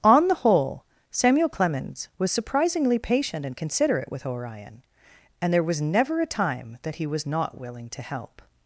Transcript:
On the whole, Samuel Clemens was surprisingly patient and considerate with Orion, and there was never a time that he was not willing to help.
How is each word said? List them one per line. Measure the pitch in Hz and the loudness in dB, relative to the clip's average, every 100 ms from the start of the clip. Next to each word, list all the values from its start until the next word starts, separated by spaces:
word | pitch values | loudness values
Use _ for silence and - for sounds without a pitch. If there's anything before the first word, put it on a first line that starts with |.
On | 214 262 359 | 8 6 6
the | |
whole, | - 233 175 135 - _ _ _ | 2 4 4 2 -6 _ _ _
Samuel | - 247 277 330 | 0 4 4 2
Clemens | - 180 139 - 131 - _ | 2 0 0 -6 -12 -16 _
was | 185 | -2
surprisingly | - - 269 339 339 262 240 | -2 -2 0 0 0 0 0
patient | - 254 285 156 139 | 2 0 0 -6 -8
and | 127 | -6
considerate | 156 - - 151 - | -6 0 0 0 -4
with | 131 135 | -8 -6
Orion, | 123 120 110 104 110 _ _ _ - _ _ | -6 -8 -12 -16 -20 _ _ _ -20 _ _
and | 175 | 2
there | 175 | 2
was | 165 156 | 2 0
never | 151 190 269 320 | 2 2 2 0
a | 320 | -2
time | - 175 123 117 120 | 0 -2 -2 -10 -10
that | 156 151 | -10 -6
he | 156 | -4
was | 151 | -4
not | 143 156 160 - | -2 -2 -4 -6
willing | 123 120 117 | -12 -12 -12
to | - | -12
help. | 107 131 107 - _ _ | -8 -10 -10 -18 _ _